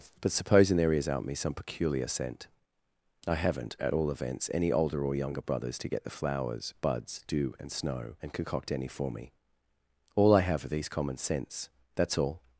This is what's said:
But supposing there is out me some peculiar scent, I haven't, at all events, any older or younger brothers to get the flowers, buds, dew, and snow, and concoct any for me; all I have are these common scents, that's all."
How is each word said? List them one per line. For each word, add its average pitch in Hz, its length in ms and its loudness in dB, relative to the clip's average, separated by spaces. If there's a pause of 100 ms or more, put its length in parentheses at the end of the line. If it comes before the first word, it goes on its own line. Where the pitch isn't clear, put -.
(200)
But 98 100 2
supposing 98 460 6
there 82 160 6
is 73 140 2
out 67 180 -2
me 69 100 -4
some 73 180 -4
peculiar 69 540 -2
scent, - 400 -6 (800)
I 85 80 2
haven't, 80 440 -2
at 64 140 0
all 76 200 2
events, 65 440 -6
any 85 160 2
older 73 340 2
or 69 100 0
younger 69 280 -2
brothers 62 360 -4
to - 100 -8
get - 160 -4
the - 60 -8
flowers, 65 720 -4
buds, 60 460 -2
dew, 71 300 -2
and 69 140 -12
snow, 64 500 -6
and 73 120 -10
concoct - 360 -4
any 65 180 -4
for 67 220 -6
me; 57 220 -12 (840)
all 104 180 8
I 95 80 8
have 87 220 0
are 64 40 -8
these 76 200 -4
common 71 300 -4
scents, - 520 -6 (240)
that's - 240 0
all." 76 240 -2 (180)